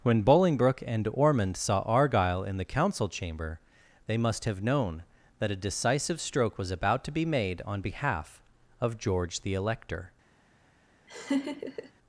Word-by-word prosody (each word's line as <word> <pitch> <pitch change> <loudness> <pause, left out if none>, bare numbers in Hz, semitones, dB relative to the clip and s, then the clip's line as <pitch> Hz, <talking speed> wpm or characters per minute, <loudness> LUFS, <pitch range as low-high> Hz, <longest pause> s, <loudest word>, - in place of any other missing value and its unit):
When 115 -3 +4
Bolingbroke 135 - +6
and 110 -2 -2
Ormond 130 -10 +3
saw 95 +1 +1
Argyle 110 -7 +3
in 95 0 -6
the 95 - -4
Council 155 - 0
chamber 80 -3 -8 0.5
they 110 - -1
must 115 0 0
have 105 -4 -3
known 115 - 0 0.3
that 110 -1 -2
a - - -2
decisive 135 - 0
stroke 115 -8 0
was 95 -1 -5
about 100 +7 +1
to - - -8
be 160 +2 -1
made 120 - -1
on 100 -2 -5
behalf - - -4 0.4
of 115 -1 -1
George 90 -6 -2
the 100 - -4
Elector. 110 +6 -5
110 Hz, 145 wpm, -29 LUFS, 95-130 Hz, 0.5 s, Bolingbroke